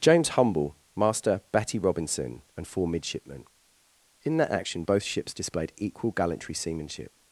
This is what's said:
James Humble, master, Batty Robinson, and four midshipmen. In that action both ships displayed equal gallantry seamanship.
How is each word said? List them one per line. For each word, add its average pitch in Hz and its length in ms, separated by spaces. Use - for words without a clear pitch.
James 165 280
Humble, 82 460
master, 107 460
Batty 110 260
Robinson, 80 640
and 85 100
four 92 220
midshipmen. 71 560
In 156 160
that 151 120
action 87 360
both 101 180
ships - 320
displayed 82 420
equal 104 360
gallantry 85 420
seamanship. 80 580